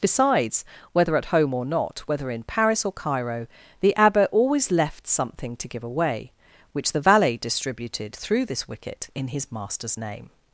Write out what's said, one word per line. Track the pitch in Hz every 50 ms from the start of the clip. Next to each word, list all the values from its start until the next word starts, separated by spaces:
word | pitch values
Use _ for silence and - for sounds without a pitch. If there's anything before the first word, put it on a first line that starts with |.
Besides, | - 185 - - 262 277 262 170 120 113 - - - - - - - _ _
whether | 175 175 170 156
at | 135 -
home | - - 165 151 139 131
or | 123 123
not, | 135 160 160 110 - - - -
whether | - 151 143 143 131
in | 120 117 117
Paris | - - 220 220 220 220 220 -
or | 202
Cairo, | - - - 151 139 131 120 120 117 117 117 - - - - - _ _
the | - 202 -
abbé | - 214 214 202 208 196 -
always | - 214 247 262 294 285 262 -
left | 185 165 156 156 - - _
something | - - - 131 117 - - - 117 120
to | - -
give | 131 - 117 120
away, | 120 123 156 170 151 117 110 117 - _ _ _ _ _ _ _ _ _
which | 147 127 -
the | - 151
valet | 147 190 202 214 196 135 117
distributed | - - 120 - - - 135 123 120 120 113 - - 113 107 -
through | - - - 208 247 262
this | 220 123 - -
wicket | - 117 - - - - _ - - _
in | 135 135
his | 127 127 143 123 _
master's | 113 110 101 98 - - - 110 -
name. | 113 110 107 104 113 117 117 _ _ _ _